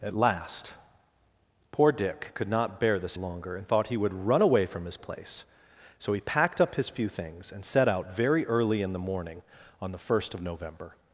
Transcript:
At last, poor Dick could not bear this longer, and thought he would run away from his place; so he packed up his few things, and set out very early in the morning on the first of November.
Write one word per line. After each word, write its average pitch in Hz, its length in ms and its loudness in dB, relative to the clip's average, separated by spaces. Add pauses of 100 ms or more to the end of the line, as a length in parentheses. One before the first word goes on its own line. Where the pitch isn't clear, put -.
At 107 140 -6
last, 107 580 0 (960)
poor 151 200 6
Dick 101 420 -4
could 101 160 -4
not 110 300 -2
bear 110 180 4
this 90 200 -6
longer, 90 400 -6
and 95 120 -10
thought 107 200 2
he 123 100 -2
would 101 160 2
run 101 280 2
away 127 240 6
from 87 200 -8
his 87 120 -8
place; - 480 -12 (520)
so - 160 -2
he 101 80 0
packed - 400 0
up 165 140 4
his 135 140 -2
few 107 200 -2
things, 85 440 -8
and 101 120 -12
set 131 240 4
out 92 260 0
very 131 320 2
early 110 360 2
in 95 100 -2
the 92 80 -4
morning 90 420 -6 (400)
on 92 100 -6
the 90 60 -10
first - 360 0
of 90 80 -8
November. 85 540 -8 (180)